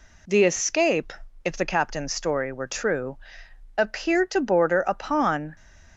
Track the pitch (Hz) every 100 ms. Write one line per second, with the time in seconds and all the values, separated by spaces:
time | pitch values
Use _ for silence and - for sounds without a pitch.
0 | - - - 202 185 - - 302 339 175
1 | - - - - 180 - 185 170 147 156
2 | 139 - 165 143 135 131 131 - 220 151
3 | 127 139 - - - - - - 214 -
4 | - 339 370 381 240 180 165 175 - 202
5 | - 302 220 151 151 156 - - -